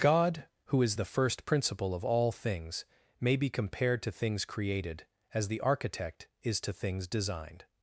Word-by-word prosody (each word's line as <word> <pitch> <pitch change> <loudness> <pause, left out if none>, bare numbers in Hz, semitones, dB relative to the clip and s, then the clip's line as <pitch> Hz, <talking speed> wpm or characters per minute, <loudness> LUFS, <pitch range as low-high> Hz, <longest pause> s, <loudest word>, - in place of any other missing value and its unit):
God, 165 +1 +5 0.2
Who 135 -2 +4
is 110 -4 +3
the 110 - 0
first 130 +4 +1
principle 105 -10 +2
of 90 - -4
all 120 0 +4
things, 85 -9 -4 0.3
may 125 +2 +5
be 140 0 +2
compared 125 +2 +1
to - - -2
things 105 -4 -1
created 95 -6 -3 0.3
as 110 -2 0
the 110 0 -2
architect 135 +2 -1
is 110 -7 0
to - - -2
things 95 -2 -3
designed. 90 -5 -3
110 Hz, 170 wpm, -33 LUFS, 95-125 Hz, 0.3 s, God